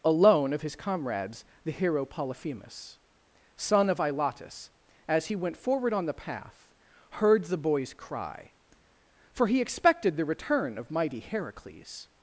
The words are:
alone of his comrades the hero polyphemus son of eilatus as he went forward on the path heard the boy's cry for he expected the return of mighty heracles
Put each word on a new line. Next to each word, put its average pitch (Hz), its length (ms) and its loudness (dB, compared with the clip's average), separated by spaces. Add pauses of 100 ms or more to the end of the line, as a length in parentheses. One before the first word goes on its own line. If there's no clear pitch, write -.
alone 160 500 6
of 147 80 -2
his 151 140 -6
comrades 117 680 -4 (200)
the 160 80 -4
hero 156 340 0
polyphemus - 960 -8 (560)
son 202 340 4
of 180 100 0
eilatus 143 720 -2 (380)
as 160 200 2
he 214 100 -4
went 175 220 -4
forward 247 360 0
on 190 120 0
the 151 80 -2
path - 600 -12 (400)
heard 214 320 4
the 175 120 -2
boy's 147 360 0
cry - 600 -10 (800)
for 247 140 2
he 247 140 2
expected - 560 2
the 160 80 -2
return 156 520 -2
of 117 140 -10
mighty 156 300 -2
heracles - 880 -10 (140)